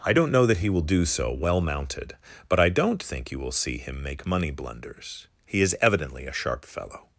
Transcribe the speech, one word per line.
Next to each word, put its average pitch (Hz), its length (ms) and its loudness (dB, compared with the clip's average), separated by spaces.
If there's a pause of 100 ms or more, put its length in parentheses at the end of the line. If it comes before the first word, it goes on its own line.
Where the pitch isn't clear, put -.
I 107 100 2
don't 151 200 4
know 127 140 6
that 110 140 4
he 101 100 0
will 90 120 2
do 87 240 4
so 60 260 -2
well 87 280 0
mounted, 73 560 -4 (320)
but 90 120 2
I 87 100 8
don't 185 340 2
think - 280 -8
you 67 80 -8
will 62 120 -6
see 62 260 -4
him 67 240 -10
make 69 240 -8
money 90 260 0
blunders. 58 760 -14 (180)
He 98 160 0
is 92 200 4
evidently 73 440 0
a 67 60 -10
sharp - 340 -4
fellow." - 420 -14 (120)